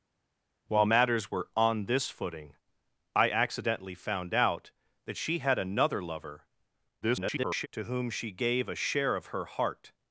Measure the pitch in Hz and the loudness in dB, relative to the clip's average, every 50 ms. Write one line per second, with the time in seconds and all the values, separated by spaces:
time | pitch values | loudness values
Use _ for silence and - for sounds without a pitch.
0 | _ _ _ _ _ _ _ _ _ _ _ _ _ _ 107 107 107 104 110 120 | _ _ _ _ _ _ _ _ _ _ _ _ _ _ 4 4 6 8 8 6
1 | 127 123 120 113 101 - 101 92 90 _ _ 113 113 113 113 107 101 101 123 139 | 6 6 4 0 -2 -2 -4 -4 -4 _ _ 4 4 4 4 0 0 0 0 -2
2 | - - - - 101 90 82 78 76 76 - _ _ _ _ _ _ _ _ _ | -2 -4 -6 -6 -6 -6 -6 -8 -12 -14 -18 _ _ _ _ _ _ _ _ _
3 | _ _ _ 107 117 117 - 110 123 120 - - 104 113 113 - 95 95 90 - | _ _ _ 2 2 4 4 0 0 0 -2 -2 -2 -2 -2 -2 -4 -12 -12 -8
4 | - - 104 92 90 87 107 120 123 104 87 - - - _ _ _ _ _ _ | -6 -4 -4 -4 -2 0 2 4 4 4 2 -2 -6 -18 _ _ _ _ _ _
5 | _ - 104 - - - 170 160 123 135 131 113 95 92 98 117 143 156 143 104 | _ -10 -8 -6 -4 -4 -4 -2 0 0 0 0 0 -2 0 0 0 0 0 -4
6 | 90 82 80 78 - 76 73 76 _ _ _ _ _ _ _ _ _ _ _ _ | -4 -4 -6 -8 -8 -12 -14 -14 _ _ _ _ _ _ _ _ _ _ _ _
7 | - 110 123 98 95 - - 135 127 92 85 - - - - 113 101 107 127 127 | 0 0 0 2 0 -2 -2 -2 -2 -2 -2 -4 -6 -6 -8 -8 -6 -4 -4 -4
8 | 123 120 - - - 110 92 90 123 120 120 127 120 101 87 - - - - 143 | -4 -4 -6 -6 -8 -8 -4 -2 0 0 0 0 -2 -4 -4 -4 -4 -2 -2 0
9 | 139 131 110 92 - - - 98 87 - - - 123 92 - _ - - _ _ | 0 0 0 -2 -4 -4 -6 -6 -6 -6 -2 -2 -2 -2 -2 _ -18 -20 _ _
10 | _ _ | _ _